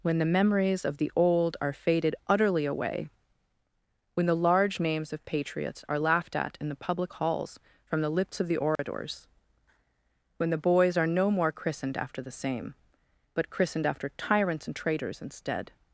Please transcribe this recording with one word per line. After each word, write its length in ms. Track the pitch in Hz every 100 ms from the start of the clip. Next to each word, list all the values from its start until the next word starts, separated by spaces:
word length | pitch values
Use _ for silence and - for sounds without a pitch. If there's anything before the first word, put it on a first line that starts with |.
When 160 | 170 165
the 80 |
memories 580 | 160 180 208 202 190 185
of 140 | - 147
the 140 | 151
old 420 | - 175 170 170 -
are 120 | 143
faded 420 | 143 - 165 156 - -
utterly 380 | 202 214 170
away... 440 | 143 147 120 - 156 _ _ _ _ _ _ _ _ _ _
when 100 | -
the 100 | 175
large 440 | 170 170 185 202 -
names 340 | 165 156 156
of 100 | 156
patriots 600 | - 151 143 - 143 - -
are 120 | 147
laughed 400 | 156 170 - 151
at 200 | 139 -
in 80 | 151
the 120 | 147
public 300 | - 175 180
halls 460 | - 160 - 160 - _ _
from 160 | _ 156
the 100 | 151
lips 280 | 160 190 -
of 80 | 175
the 80 |
orators... 720 | 170 151 156 - 53 156 - - _ _ _ _ _ _ _ _ _ _ _
when 140 | 170
the 140 | 156
boys 300 | 175 180 180
are 120 | 170 165
no 220 | 175 196
more 220 | 196 160
christened 480 | - 170 147 135 135
after 240 | - -
the 100 | 127
same 440 | - 135 120 - - _ _ _ _ _
but 160 | - -
christened 360 | - 180 160 151
after 240 | 147 139 -
tyrants 500 | - 208 190 156
and 100 | -
traitors 460 | 151 165 156 117 -
instead 500 | 151 - - 98 - _ _